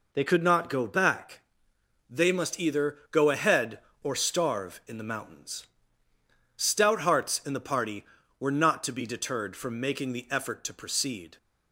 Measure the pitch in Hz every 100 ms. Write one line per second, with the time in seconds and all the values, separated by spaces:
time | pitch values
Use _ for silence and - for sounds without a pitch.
0 | _ - 139 175 175 170 170 135 113 190
1 | 185 113 - - _ _ _ _ _ _
2 | _ 123 175 185 160 - 165 143 147 -
3 | _ 156 151 139 175 165 113 107 _ _
4 | 143 123 - 175 160 107 92 - - 113
5 | 110 110 - 71 73 - - _ _ _
6 | _ _ _ _ _ - - - 208 214
7 | 156 147 - - 143 135 - 135 110 101
8 | - _ _ _ 135 143 160 135 - 127
9 | 113 117 - 123 101 92 131 117 131 139
10 | 131 123 - 139 127 113 - - - -
11 | 143 110 82 - _ _ _